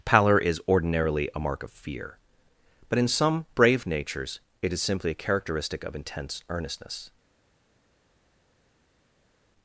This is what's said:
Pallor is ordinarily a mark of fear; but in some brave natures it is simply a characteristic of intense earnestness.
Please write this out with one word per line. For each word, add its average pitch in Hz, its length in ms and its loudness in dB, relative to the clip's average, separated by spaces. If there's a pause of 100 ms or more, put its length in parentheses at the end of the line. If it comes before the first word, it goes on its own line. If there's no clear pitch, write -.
Pallor 104 340 6
is 82 280 0
ordinarily 80 680 2
a 76 40 -4
mark 73 240 -4
of 60 80 -14
fear; - 460 -12 (720)
but 117 80 2
in 123 100 4
some 160 460 0
brave 123 320 4
natures 71 540 -6 (220)
it 90 120 -2
is 87 80 -4
simply 92 300 -2
a 78 100 -10
characteristic 80 640 -4
of 78 120 -10
intense 73 540 -10
earnestness. - 640 -10 (2500)